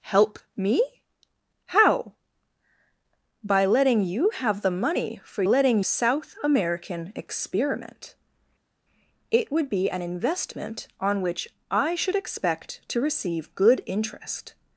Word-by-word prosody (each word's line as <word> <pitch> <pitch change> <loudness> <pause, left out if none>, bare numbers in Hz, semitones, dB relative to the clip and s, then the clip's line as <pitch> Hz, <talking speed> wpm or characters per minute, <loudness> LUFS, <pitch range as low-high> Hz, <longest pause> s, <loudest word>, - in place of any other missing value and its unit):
'Help 210 +1 +3 0.2
me? 245 - 0 0.6
How?' 430 +4 +5 1.3
'By 195 -1 +3
letting 245 +1 +4
you 215 - +1
have 210 -5 -1
the 190 - +2
money 190 - -2
for 200 - -4
letting 245 0 +4
South 245 +9 +1
American 175 - -1
experiment; - - -4 1.2
it 460 -4 +2
would 305 -3 0
be 190 -3 +1
an 185 - -4
investment 180 - -4
on 200 0 0
which 180 - -3 0.2
I 335 +3 +1
should 370 +3 0
expect 395 - -3
to 240 - 0
receive 175 - -2
good 225 +7 +6
interest. 215 +3 -5
215 Hz, 115 wpm, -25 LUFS, 190-290 Hz, 1.3 s, good